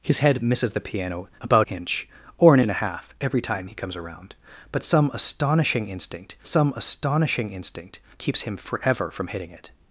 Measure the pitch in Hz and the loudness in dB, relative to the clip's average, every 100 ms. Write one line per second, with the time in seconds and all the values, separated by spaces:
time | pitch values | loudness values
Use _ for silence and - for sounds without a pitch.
0 | - 147 143 123 117 123 113 104 - 101 | 0 2 2 2 0 0 0 -4 -6 -6
1 | 90 87 98 - - 117 107 90 90 - | -4 -6 -10 -14 2 4 4 -4 -6 -8
2 | - - - - 170 135 120 95 101 85 | -8 -20 -20 6 8 8 4 0 -4 -6
3 | - - 135 123 - 101 92 107 90 87 | -16 -6 -2 -2 -2 -6 -6 -10 -8 -8
4 | 85 85 92 - - - - 135 - 160 | -10 -14 -18 -20 -20 -20 -8 -4 2 4
5 | 147 113 - - 143 160 147 120 104 92 | 4 2 0 0 2 2 2 -2 -4 -4
6 | - 85 98 - - 165 143 113 - - | -6 -6 -14 -14 0 2 2 0 -4 -2
7 | 143 147 160 - 107 95 90 - 90 - | 0 0 0 0 -4 -6 -8 -10 -14 -20
8 | _ - - - - 101 - 113 131 123 | _ -6 -2 -2 -2 -6 -6 -2 0 0
9 | 82 - 92 98 85 82 - _ _ | -4 -4 -6 -6 -10 -14 -20 _ _